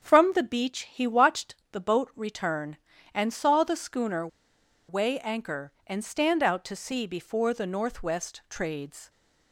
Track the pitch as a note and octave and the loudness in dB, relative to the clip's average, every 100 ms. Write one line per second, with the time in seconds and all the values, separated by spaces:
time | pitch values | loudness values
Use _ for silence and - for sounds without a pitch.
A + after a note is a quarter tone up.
0 | - D#4 F4+ F#4+ A#3+ A#3+ B3+ - - - | 8 8 8 2 -2 -2 -2 -6 -14 -4
1 | B3 A#3 C4+ - - - _ G3+ F3+ A3+ | 0 4 4 4 -14 -20 _ -6 2 2
2 | C4 - G#3+ - F3 D#3 D3+ D3+ _ _ | 0 -8 -10 -4 -4 -4 -6 -14 _ _
3 | _ G3+ G#3+ - D4 D4+ D#4+ A3+ - B3+ | _ -4 -4 0 4 4 4 -2 -4 -4
4 | A#3 E3+ E3 _ _ _ _ _ - F#3+ | -2 -4 -6 _ _ _ _ _ -8 -2
5 | A3 C4+ A3 A3+ A3 D3 C#3+ _ - F#3+ | -2 -2 -4 -6 -6 -8 -8 _ -8 -8
6 | A3 - D4+ E4+ A#3+ F3+ - G3 - B3+ | -6 0 2 4 2 2 -6 -12 -6 -6
7 | G#3 F3 - A3 A3+ A#3+ F#3 F#3+ A#3 - | -4 -8 -6 -2 0 -2 -4 -2 -4 -4
8 | F3 E3+ - - _ - E3 D3+ C#3+ - | -4 -4 -6 -14 _ -6 -6 -6 -10 -14
9 | - _ _ _ _ | -20 _ _ _ _